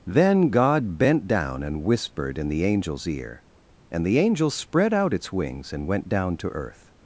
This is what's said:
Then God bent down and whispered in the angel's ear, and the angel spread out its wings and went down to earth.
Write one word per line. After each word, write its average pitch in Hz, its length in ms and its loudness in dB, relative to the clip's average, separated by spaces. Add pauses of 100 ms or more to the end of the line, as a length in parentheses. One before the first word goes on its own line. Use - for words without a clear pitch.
Then 175 440 4
God 123 480 2
bent 127 300 2
down 71 360 0
and 76 200 -4
whispered 76 540 -2
in 73 120 -2
the 78 160 0
angel's 90 420 -2
ear, 62 360 -8 (480)
and 82 140 -2
the 107 140 4
angel 165 300 2
spread 196 440 0
out 196 200 0
its - 180 -6
wings 69 400 -6
and 73 160 -6
went 101 220 -2
down 92 280 0
to - 120 -6
earth. - 420 -10 (140)